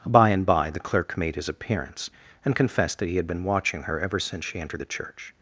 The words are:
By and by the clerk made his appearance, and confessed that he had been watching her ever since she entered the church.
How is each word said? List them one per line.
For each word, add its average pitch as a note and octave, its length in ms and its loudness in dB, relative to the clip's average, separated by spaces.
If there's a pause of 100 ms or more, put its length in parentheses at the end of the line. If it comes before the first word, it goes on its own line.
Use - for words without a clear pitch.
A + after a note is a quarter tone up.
By A#2 240 8
and F#2+ 160 2
by D#2+ 240 4
the D2 100 -6
clerk - 380 -2
made E2 180 -2
his F2+ 120 -6
appearance, - 600 -6 (340)
and C3+ 120 0
confessed G#2+ 440 0
that F2 100 -2
he F2+ 80 0
had E2+ 100 0
been F2 160 -4
watching F#2+ 400 0
her D#2+ 160 -4
ever F#2 200 -2
since E2 240 -6
she - 160 -8
entered D#2 220 -8
the - 80 -6
church. - 560 -12